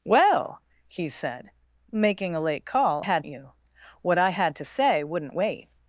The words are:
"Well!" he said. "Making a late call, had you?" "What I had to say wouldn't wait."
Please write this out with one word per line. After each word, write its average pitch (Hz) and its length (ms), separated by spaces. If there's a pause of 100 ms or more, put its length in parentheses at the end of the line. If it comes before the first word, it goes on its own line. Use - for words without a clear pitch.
"Well!" 277 560 (260)
he 165 220
said. 127 420 (400)
"Making 202 440
a 156 60
late 156 240
call, 196 360
had 160 260
you?" 135 260 (500)
"What 175 160
I 185 120
had 175 260
to 147 80
say 226 400
wouldn't 151 320
wait." 185 360 (200)